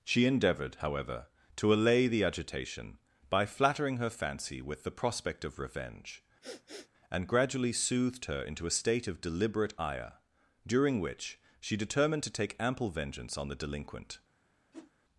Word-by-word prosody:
She 120 +2 +5
endeavoured, 130 0 +3
however, 70 -3 -4 0.3
to 105 0 +6
allay 120 +4 +7
the 115 -4 +3
agitation, 65 -2 -4 0.3
by 95 +2 +4
flattering 135 +5 +2
her 120 -1 0
fancy 70 - -5
with 75 +4 -9
the - - -4
prospect - - -3
of - - -9
revenge, 65 -2 -9 0.9
and 90 +1 -3
gradually 125 0 +3
soothed 125 +2 +2
her 70 -3 -4
into 75 +3 -7
a 85 - +4
state 115 +1 +1
of 90 -6 -6
deliberate 105 +5 0
ire; 65 -4 -5 0.5
during 130 +2 +3
which - - -6 0.2
she 110 - -2
determined 140 +8 +2
to 115 - -2
take 105 -2 -2
ample 125 0 0
vengeance 70 -8 -6
on 70 0 -5
the 70 - -6
delinquent. 75 -2 -8
110 Hz, 145 wpm, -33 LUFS, 75-125 Hz, 0.9 s, allay